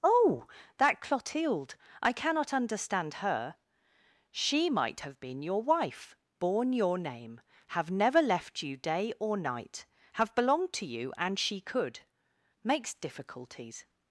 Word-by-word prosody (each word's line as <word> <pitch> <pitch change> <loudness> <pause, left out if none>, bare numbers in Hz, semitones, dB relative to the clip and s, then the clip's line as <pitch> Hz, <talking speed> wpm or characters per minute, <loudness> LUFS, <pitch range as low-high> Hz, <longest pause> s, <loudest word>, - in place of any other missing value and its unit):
"Oh! 445 +5 +6 0.3
that - - +5
Clotilde! 280 - -1 0.3
I 235 - +5
cannot 300 +3 0
understand 205 - -1
her. 200 0 -2 0.8
She 315 +5 +3
might 255 -9 0
have 140 -2 -11
been 130 +1 -9
your 190 +7 -1
wife, 320 +8 0 0.2
borne 215 +8 +2
your 185 -7 +2
name, 120 -8 -9 0.3
have 170 0 -2
never 230 - +6
left 185 - 0
you 135 -2 -6
day 170 +10 -1
or 215 0 -1
night, 125 - -6 0.3
have 225 0 +1
belonged 285 +10 +3
to 205 - -3
you 120 -3 -6
and 180 +3 -1
she 200 -1 0
could 255 - -3 0.6
makes 265 +1 0
difficulties! 125 -6 -12
200 Hz, 135 wpm, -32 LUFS, -, 0.8 s, Oh